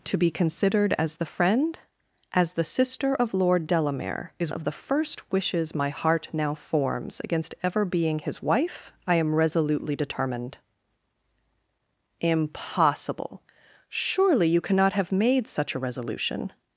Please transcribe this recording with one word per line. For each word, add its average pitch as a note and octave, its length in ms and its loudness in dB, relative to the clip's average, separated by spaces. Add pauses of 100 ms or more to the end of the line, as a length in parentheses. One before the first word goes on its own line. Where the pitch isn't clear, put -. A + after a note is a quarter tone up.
To - 120 -2
be E3+ 140 2
considered G3 640 2
as D#3+ 180 -2
the E3 100 -4
friend, A#3+ 520 0 (560)
as F3+ 200 2
the E3 100 0
sister C4 520 0
of A#3+ 200 0
Lord F3+ 340 2
Delamere, D3 720 -2
is D3+ 140 -2
of D#3 160 -6
the C#3+ 80 -2
first - 600 -4
wishes E3+ 420 0
my C#3+ 160 0
heart D#3+ 420 0
now D3+ 220 0
forms C3+ 720 -2
against - 380 -2
ever G3 220 0
being E3 360 0
his - 220 -6
wife, G#3+ 500 -2 (140)
I F3+ 100 2
am D#3 180 2
resolutely D#3 600 2
determined.' B2+ 640 -4 (1600)
'Impossible! D#3 1200 0 (460)
Surely D4+ 600 2
you E3+ 120 4
cannot F#3+ 320 2
have G3 200 -2
made A#3 340 2
such - 280 -4
a C#3 40 -4
resolution?' B2+ 720 -4 (240)